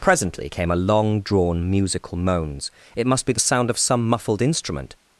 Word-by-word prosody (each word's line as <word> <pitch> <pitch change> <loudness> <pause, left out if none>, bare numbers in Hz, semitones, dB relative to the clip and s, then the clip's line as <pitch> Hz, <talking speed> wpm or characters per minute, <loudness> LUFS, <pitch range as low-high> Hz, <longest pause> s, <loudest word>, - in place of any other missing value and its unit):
Presently - - +1
came 85 -1 -4
a 85 - +2
long 105 +3 +2
drawn 90 -3 0
musical 95 -3 -2
moans: 85 -6 -3 0.2
it 115 - -2
must 130 0 +1
be 130 - +2
the 110 - +2
sound 120 +2 +3
of - - -3
some 120 -3 +3
muffled 115 -2 -1
instrument! 80 - -2
100 Hz, 185 wpm, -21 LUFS, 85-115 Hz, 0.2 s, sound